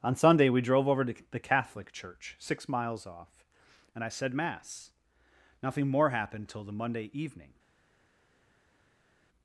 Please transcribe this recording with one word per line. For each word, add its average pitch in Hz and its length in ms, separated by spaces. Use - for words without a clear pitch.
On 127 120
Sunday 156 340
we 127 120
drove 131 260
over 135 180
to 120 80
the 120 100
Catholic 120 520
Church, - 480
six - 280
miles 117 380
off, 87 400
and 117 100
I 113 60
said 131 240
Mass. 143 600
Nothing 139 280
more 143 200
happened 107 400
till 107 140
the 101 80
Monday 113 420
evening. 107 400